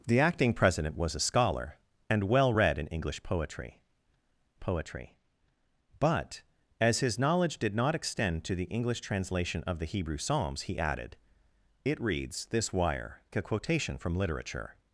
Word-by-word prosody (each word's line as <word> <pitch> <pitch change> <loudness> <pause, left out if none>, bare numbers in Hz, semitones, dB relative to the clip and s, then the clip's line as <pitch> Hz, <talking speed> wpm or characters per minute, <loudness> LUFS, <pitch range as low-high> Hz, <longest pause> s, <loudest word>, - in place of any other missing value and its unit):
The 120 +2 +6
acting 140 -7 +5
President 85 -6 +3
was 85 -1 -1
a - - -6
scholar, - - +2 0.3
and 110 -2 +3
well 130 +4 +5
read 110 -6 +5
in 75 0 -4
English 80 0 -5
poetry - - -6 0.8
poetry. - - -6 0.8
But, - - +1 0.4
as 115 0 +5
his 125 -5 +1
knowledge 165 +4 +3
did 110 -3 -1
not 125 +9 +2
extend 85 - -1
to 100 - -2
the 90 0 -3
English 120 +5 -2
translation 90 -6 -2
of 90 -3 -3
the 80 - -4
Hebrew 80 -4 -4
Psalms, 70 0 -1
he 95 - -6
added, 70 -7 -3 0.7
"It - - 0
reads, 65 -3 -2
this 115 -2 0
wire, 85 -8 -1
a - - 0
quotation 140 +8 -1
from 85 - -4
literature?" 95 +2 -4
95 Hz, 155 wpm, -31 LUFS, 80-120 Hz, 0.8 s, The